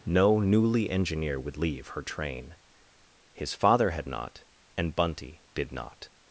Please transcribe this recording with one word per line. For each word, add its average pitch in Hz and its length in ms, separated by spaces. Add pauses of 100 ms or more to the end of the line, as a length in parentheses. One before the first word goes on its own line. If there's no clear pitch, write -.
No 95 340
newly 110 500
engineer 78 500
would 69 180
leave 76 320
her - 120
train; 71 540 (800)
his - 200
father 107 380
had 71 180
not, 58 360 (340)
and 85 180
Bunty 80 460 (140)
did 73 160
not. - 380 (220)